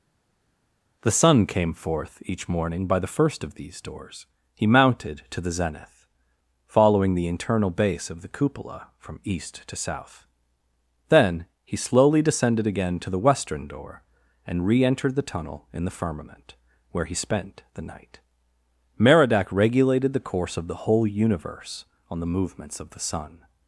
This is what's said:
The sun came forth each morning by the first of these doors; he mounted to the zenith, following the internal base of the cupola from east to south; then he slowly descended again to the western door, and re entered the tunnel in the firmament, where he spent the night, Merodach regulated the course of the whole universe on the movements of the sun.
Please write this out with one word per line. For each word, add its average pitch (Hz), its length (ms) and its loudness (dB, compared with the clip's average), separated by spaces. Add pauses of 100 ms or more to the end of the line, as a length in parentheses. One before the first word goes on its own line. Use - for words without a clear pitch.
(1000)
The 110 100 2
sun 143 340 6
came 85 280 -2
forth - 520 -8
each - 240 -8
morning 85 360 -2
by 92 140 0
the 90 80 -4
first - 380 -2
of 76 100 -14
these - 260 -16
doors; - 440 -16 (280)
he 110 140 0
mounted 120 640 2
to - 100 -8
the 87 140 -4
zenith, - 560 -8 (580)
following 104 480 4
the 87 140 -2
internal 101 400 -2
base 90 400 -2
of 82 120 -12
the 98 60 -16
cupola - 680 -6
from - 260 -16
east - 440 -8
to - 100 -14
south; - 500 -10 (800)
then 92 380 4 (180)
he - 140 -8
slowly 143 440 4
descended 117 460 2
again 92 320 -2
to - 100 -10
the 95 160 -4
western 80 400 0
door, 73 380 -16 (420)
and 87 220 -2
re 123 160 4
entered 131 320 0
the 139 160 -4
tunnel 78 400 -10
in 85 140 -6
the 92 120 -6
firmament, - 580 -10 (360)
where 85 140 -2
he 85 100 -10
spent 98 480 -6 (120)
the 82 60 -12
night, - 380 -16 (800)
Merodach 117 560 6
regulated 131 580 2
the 131 160 -4
course 90 300 -4
of 85 100 -6
the 85 120 -10
whole 110 280 2
universe 104 800 -2 (240)
on 85 100 -6
the 85 140 -4
movements 82 480 -4
of 78 80 -14
the - 100 -20
sun. 82 460 -10 (220)